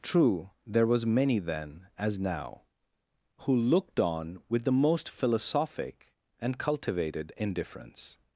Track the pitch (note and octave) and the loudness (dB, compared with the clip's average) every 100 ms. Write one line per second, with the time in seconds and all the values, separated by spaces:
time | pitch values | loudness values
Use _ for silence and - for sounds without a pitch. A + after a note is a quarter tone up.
0 | - F3 C#3 F2+ F#2 _ - A2 A2+ A#2+ | 2 4 4 2 -6 _ 0 2 4 4
1 | A2+ A#2 C#3 A2+ E2+ D#2 D2+ D#2 F#2 - | 4 2 4 0 0 -4 -6 -14 -18 -4
2 | G#2+ G2+ F#2+ D#2+ B1 - _ _ _ _ | -4 -2 -2 -2 -6 -12 _ _ _ _
3 | _ _ _ _ - B2+ A#2 F3 - - | _ _ _ _ 0 2 4 2 2 0
4 | F2+ D#2+ D#2+ F2+ _ A#2 A#2 B2+ D3 E3 | 0 -2 -6 -10 _ 0 2 4 4 2
5 | - - B2 A2+ - D3 D#3 - C2 _ | -4 -2 0 0 0 -2 -2 -6 -10 _
6 | _ _ _ _ A#2+ B2+ - D3+ - F2 | _ _ _ _ -6 -2 -2 -2 -2 -2
7 | D#2+ D#2 D#2 - G#2+ E2+ E2 - A1+ - | -2 -4 -8 -4 -2 -2 -4 -10 -14 -10
8 | - - _ | -10 -12 _